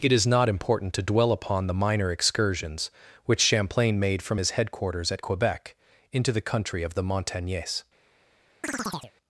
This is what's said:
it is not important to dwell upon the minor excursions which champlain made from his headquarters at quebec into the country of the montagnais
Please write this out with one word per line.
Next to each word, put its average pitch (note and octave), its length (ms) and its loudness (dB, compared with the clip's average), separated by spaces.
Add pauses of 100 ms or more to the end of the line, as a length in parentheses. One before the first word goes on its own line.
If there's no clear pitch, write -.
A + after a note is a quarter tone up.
it C3+ 100 4
is A2+ 140 6
not B2 240 4
important G2 460 0
to G2 80 -2
dwell A2+ 280 4
upon F#2+ 360 0
the F2+ 80 -2
minor G2+ 360 2
excursions E2+ 800 -2 (360)
which A#2 140 2
champlain G#2+ 600 2
made G2 240 0
from G#2+ 160 -2
his F#2 140 0
headquarters F2+ 600 -2
at F#2+ 140 -6
quebec F#2+ 520 -2 (360)
into B2+ 220 0
the G#2+ 80 2
country G2 420 -2
of E2+ 120 -4
the F#2+ 80 -2
montagnais F#2 840 -4 (1500)